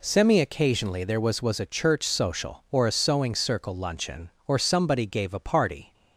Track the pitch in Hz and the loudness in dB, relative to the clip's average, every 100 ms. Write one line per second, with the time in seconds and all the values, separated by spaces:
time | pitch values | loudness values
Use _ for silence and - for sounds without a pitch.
0 | - 196 220 208 143 - 147 117 101 90 | 2 4 6 6 4 0 2 2 -2 -4
1 | 92 110 113 107 120 104 101 - 160 151 | -2 0 0 0 -2 -2 -6 0 0 0
2 | - - 101 - - - _ 135 117 - | 0 0 -2 -2 -8 -12 _ 0 2 2
3 | - 143 127 107 - 110 - 92 92 78 | 0 0 0 -2 -2 -2 -4 -6 -6 -6
4 | - 73 85 _ - 135 - 180 175 131 | -8 -10 -14 _ -2 0 2 2 2 0
5 | 107 110 98 98 - 160 110 73 - _ | 0 -2 -4 -6 0 0 0 -4 -16 _
6 | _ | _